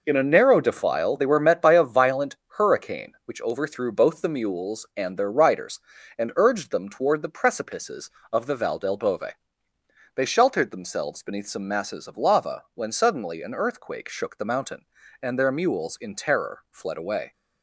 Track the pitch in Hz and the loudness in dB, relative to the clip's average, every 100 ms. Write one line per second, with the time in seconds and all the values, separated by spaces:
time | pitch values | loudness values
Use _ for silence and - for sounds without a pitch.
0 | - 139 135 170 262 202 123 - 90 69 | 0 0 6 6 8 6 4 0 -2 0
1 | 92 135 135 147 151 170 160 170 139 117 | 0 0 2 4 4 6 6 6 6 4
2 | 127 131 139 - _ - 208 139 - 80 | 4 2 -6 -8 _ -2 2 2 0 -12
3 | 50 _ - - 113 120 147 - 123 104 | -12 _ -16 -8 -6 -4 -6 -4 -4 4
4 | 131 156 175 143 107 87 92 110 - - | 4 4 -4 -2 -4 -4 -6 -8 -10 -8
5 | 92 92 101 120 156 90 57 - _ - | -6 -4 -2 4 4 4 -6 -14 _ -20
6 | - - 117 160 220 233 - 90 98 - | -18 -6 -4 2 2 2 -4 -6 -6 -4
7 | 135 151 160 - 247 - - 90 - 64 | -2 -2 -4 -2 -2 -2 -10 -10 -12 -14
8 | - _ _ 113 120 131 98 80 95 101 | -14 _ _ -4 -2 -4 -2 -2 -4 0
9 | 107 87 82 - _ _ _ _ _ _ | -2 -2 -8 -12 _ _ _ _ _ _
10 | _ - 135 - 262 196 117 95 90 92 | _ -4 0 4 4 4 -4 -4 -8 -6
11 | 73 - - 101 101 107 98 104 98 87 | -6 -8 -8 -8 -8 -8 -4 -4 -4 -12
12 | - - 151 202 - 62 _ - 110 - | -14 -2 2 2 0 -10 _ -10 -6 2
13 | 233 165 90 82 90 123 226 - - 64 | 2 0 -8 -8 -10 -6 -6 -6 -12 -12
14 | - - - - 104 127 135 - _ _ | -10 -8 -8 -6 -4 -4 -6 -14 _ _
15 | - _ 127 127 135 139 180 95 80 - | -20 _ -6 0 0 0 -2 -2 -4 -8
16 | 113 95 - 127 73 - _ - 85 78 | -10 -8 -2 0 -2 -12 _ -12 -10 -8
17 | 85 101 64 _ _ _ | -4 -6 -6 _ _ _